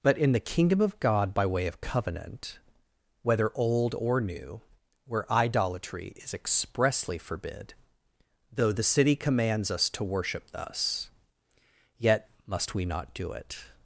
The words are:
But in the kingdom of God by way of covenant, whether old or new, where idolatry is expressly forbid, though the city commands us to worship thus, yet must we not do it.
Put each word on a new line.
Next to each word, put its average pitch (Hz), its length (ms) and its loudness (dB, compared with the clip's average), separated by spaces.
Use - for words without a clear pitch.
But 143 140 4
in 143 140 4
the 120 80 4
kingdom 175 420 2
of 208 180 0
God 104 340 2
by 101 120 2
way 90 220 0
of - 140 -6
covenant, - 760 -6
whether 110 340 2
old 120 420 2
or 120 220 0
new, 87 420 -6
where 113 260 -4
idolatry 95 840 0
is - 180 -12
expressly - 840 -2
forbid, - 580 -10
though 113 200 2
the 107 120 -2
city 143 320 4
commands 113 540 0
us - 220 0
to - 120 -6
worship 95 480 -4
thus, - 580 -6
yet 110 320 2
must - 260 -4
we 92 120 0
not 82 280 -6
do 87 180 -6
it. - 260 -12